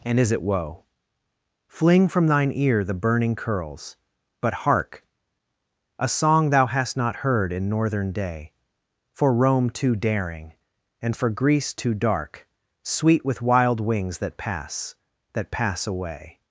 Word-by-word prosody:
And 120 +1 +1
is 125 -3 +3
it 115 - 0
woe? 85 -5 -3 0.8
Fling 180 +3 +5
from 175 -1 +2
thine 145 -2 +3
ear 130 -6 +1
the 100 - -4
burning 115 +4 +1
curls, 90 -11 -6 0.4
but - - 0
hark - - -1 0.9
A - - 0
song 155 -1 +3
thou 135 -2 +6
hast 130 0 -2
not 120 -2 -1
heard 115 -10 0
in 95 +2 -3
Northern 105 -2 -2
day; 85 -5 -7 0.6
For 140 -3 +2
Rome 130 0 +3
too 120 +1 0
daring, 90 -7 -3 0.5
and 115 -1 -2
for 120 - 0
Greece 140 +6 +1
too 120 - -2
dark, 105 - -3 0.4
Sweet 160 +1 +3
with 130 -2 -3
wild 125 -1 +4
wings 105 -5 -2
that - - -7
pass, - - -6 0.4
that - - -5
pass - - -2
away! 85 -3 -8
115 Hz, 145 wpm, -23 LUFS, 95-135 Hz, 0.9 s, thou